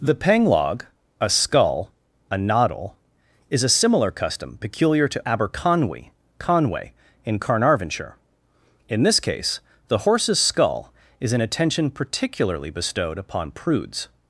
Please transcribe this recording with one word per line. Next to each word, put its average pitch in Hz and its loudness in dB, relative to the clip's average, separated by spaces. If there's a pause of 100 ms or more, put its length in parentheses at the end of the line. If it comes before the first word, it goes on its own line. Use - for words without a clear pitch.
The 143 2
penglog 127 2 (380)
(a 107 0
skull, 92 2 (400)
a 101 -2
noddle) 104 0 (560)
is 123 0
a 131 0
similar 190 4
custom 76 -6
peculiar 151 2
to - -4
Aberconwy 110 0 (280)
(Conway) 135 0 (320)
in 107 -2
Carnarvonshire. 110 0 (760)
In 113 2
this 202 4
case - -6 (260)
the 107 2
horse's 220 2
skull 80 0 (300)
is 117 -2
an 120 2
attention 156 0
particularly 98 -4
bestowed 85 -4
upon 90 -8
prudes. - -4 (200)